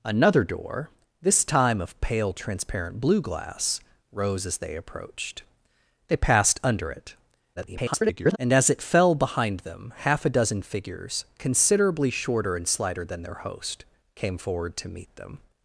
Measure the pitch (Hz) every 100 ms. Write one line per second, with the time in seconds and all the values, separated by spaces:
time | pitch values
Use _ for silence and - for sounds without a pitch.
0 | 113 107 180 160 90 87 85 - 151 _
1 | _ _ 180 - - 147 127 107 85 -
2 | - 113 104 - - 104 - 95 87 101
3 | 139 208 143 78 - - - - _ _
4 | _ 101 101 95 92 - 82 78 - -
5 | - - - - _ _ _ _ _ _
6 | _ 170 - 113 101 - 131 107 78 -
7 | - - _ _ _ - - - 123 -
8 | 220 - 113 196 127 131 135 - - 175
9 | 180 156 135 - 113 95 - 87 110 -
10 | 143 147 147 127 113 104 - 101 98 87
11 | 92 - - _ 135 127 - 202 202 160
12 | 135 - - 117 101 87 87 - 95 90
13 | 85 87 87 87 90 - - - - _
14 | _ - 104 92 - 90 85 - 90 87
15 | - - 50 - _ _